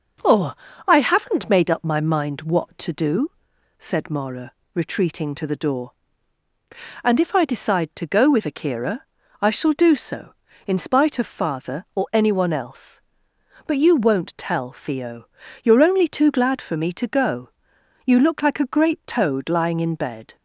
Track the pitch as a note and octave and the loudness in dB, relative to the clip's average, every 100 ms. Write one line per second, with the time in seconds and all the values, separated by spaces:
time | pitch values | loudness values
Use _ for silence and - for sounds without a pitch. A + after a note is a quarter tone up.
0 | _ _ G4 G#3+ D3+ - - - - D4+ | _ _ 2 2 2 -8 -20 -12 2 2
1 | A#3+ G4+ - E4 - F#3+ E3+ E3 D#3+ D3+ | 4 0 0 -4 2 2 2 -2 -2 -2
2 | D#3 D#3 D3 C#3+ D#3 F3 - - - D#3 | 0 0 -2 -6 -2 -2 -2 -10 -8 -4
3 | D#3 F3 D4+ _ _ _ _ _ - E3 | -2 -2 -4 _ _ _ _ _ -6 -6
4 | D#3 D3 C3+ B2+ B2 _ _ F3 E3 - | -4 -6 -6 -10 -12 _ _ -6 -4 -2
5 | F3 - D3+ C#3 D3 D3 D3+ C3 A#2+ _ | -2 -2 -6 -4 -6 -2 -2 -4 -8 _
6 | _ _ _ _ _ _ _ - - - | _ _ _ _ _ _ _ -20 -20 -4
7 | A#3+ A#3+ E4+ G4 D#4+ A#3+ - F#3 D#3+ - | 0 2 2 2 0 -2 0 -2 -2 -6
8 | E3 G3 C#4+ C4 D3+ - D3 A#2 B2+ A#3+ | -2 2 4 2 0 -6 -6 -4 -4 -6
9 | _ _ _ _ G#3 G#3+ D#4 D4 E4+ D4 | _ _ _ _ 0 2 -2 2 2 2
10 | - A2+ - _ _ _ - F#3 - B3+ | -2 -12 -12 _ _ _ -4 -4 2 2
11 | D4+ - - - F3 C3 - C#3+ - - | 2 0 -6 -4 -4 -4 -6 -8 -6 -6
12 | G3 A3 G#3+ F#3+ F3+ D3+ B2 - - - | -2 0 2 2 0 -2 -6 -14 -20 -20
13 | _ _ _ _ _ - - C#4 D#4+ D#4 | _ _ _ _ _ -18 -6 2 4 4
14 | G#3+ G3+ F3 - - E3 B2+ - - C3 | 2 0 -4 -12 -6 -6 -6 -12 -8 -8
15 | B2 A#2 - _ - - A#3+ A#3 D#4+ F#4+ | -8 -12 -18 _ -20 -4 4 6 6 4
16 | E4+ - D4+ B3 B3 C4+ - D#3 E3 F3 | 0 4 2 4 0 -2 -4 -4 -2 -4
17 | B3 C4+ A#3+ B2 B2 _ _ _ _ _ | -2 0 0 -2 -8 _ _ _ _ _
18 | - B3 D4+ D#4 D4 - C4+ D4 D#4+ D#4 | 2 4 4 2 -2 0 -2 2 0 0
19 | - - F3 C3+ - E3+ E3 E3 E3 D#3+ | -4 -2 0 -2 -2 -2 0 -2 -2 -2
20 | C3+ A2+ - - | -6 -8 -18 -20